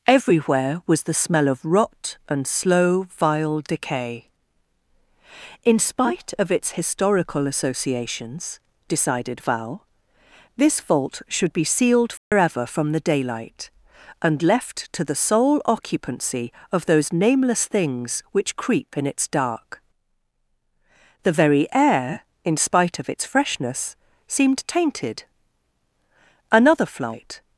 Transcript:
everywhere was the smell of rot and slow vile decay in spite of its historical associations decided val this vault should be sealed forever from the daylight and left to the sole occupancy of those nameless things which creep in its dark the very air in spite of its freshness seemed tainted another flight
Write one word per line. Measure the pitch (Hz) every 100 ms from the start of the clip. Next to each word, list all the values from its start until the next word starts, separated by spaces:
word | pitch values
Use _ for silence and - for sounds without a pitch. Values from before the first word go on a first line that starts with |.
| -
everywhere | 262 - 165 - 135 135 170 -
was | 156
the | -
smell | 156 - 160 143
of | 131
rot | 160 190 226 _ - - -
and | 143 131
slow | - 185 180 180 185
vile | 190 - 160 151 156 151
decay | 143 160 - 135 120 117 _ _ _ _ _ _ _ _ _ _ _ - - -
in | 240 226
spite | - - 254 359 - -
of | 180
its | 180 -
historical | - 165 - 190 196 - 147
associations | 139 - 139 123 143 123 117 - 117 156 - - _ _ _
decided | - - 123 123 123
val | - 117 113 175 _ _ _ _ _ - _
this | - 302 -
vault | - 156 135 - -
should | - 175
be | -
sealed | 156 - 247 240 233
forever | - _ 208 170 123
from | 120 - 151
the | 156
daylight | 170 147 127 113 113 _ - _ _ _ - -
and | 170 147
left | 170 240 - - -
to | -
the | 151
sole | 143 - 214 262 294
occupancy | - 226 - 156 - 123 - 127 120 - -
of | 180
those | - 156 143
nameless | 170 208 269 262 220
things | - 214 160 123 120 - _
which | 196 - -
creep | - 180 - -
in |
its | 139 - -
dark | 156 127 113 _ - _ _ _ _ _ _ _ _ _ _ _ _ _ _
the | 190
very | 156 151 143 156
air | 262 294 160 127 - _ _
in | 180
spite | 156 - 180 175 -
of | 139
its | -
freshness | - 269 285 - 123 127 - - _ _ _
seemed | - 269 269
tainted | - 349 330 - 120 107 - _ _ _ _ _ _ _ _ _ _ _ _
another | 220 262 320
flight | - - 120 113 _ - _